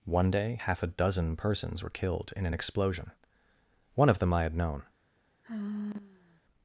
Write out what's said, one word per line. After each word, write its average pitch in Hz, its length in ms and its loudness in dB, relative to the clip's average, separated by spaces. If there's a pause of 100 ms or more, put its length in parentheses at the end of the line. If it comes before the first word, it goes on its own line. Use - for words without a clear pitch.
One 90 260 4
day 107 300 -2
half 90 200 -2
a 90 60 -2
dozen 87 480 0
persons 90 480 -2
were - 80 -8
killed - 460 -4
in 98 100 -2
an 82 80 0
explosion. 95 600 -2 (800)
One 139 160 6
of 101 100 4
them 90 140 4
I 82 100 4
had 80 120 -2
known. 80 280 -2 (1800)